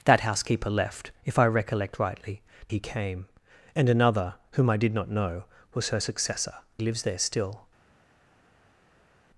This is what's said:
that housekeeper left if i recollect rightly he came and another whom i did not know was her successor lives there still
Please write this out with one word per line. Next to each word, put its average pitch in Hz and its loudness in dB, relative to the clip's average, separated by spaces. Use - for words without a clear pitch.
that 123 8
housekeeper 110 -2
left 101 -4
if - -2
i 127 6
recollect 110 -2
rightly 98 -6
he 104 -4
came 95 -6
and 139 4
another 117 4
whom 127 4
i 107 2
did 110 2
not 107 -2
know 95 -2
was - -4
her 107 0
successor - -4
lives 113 -2
there 95 -4
still 104 -4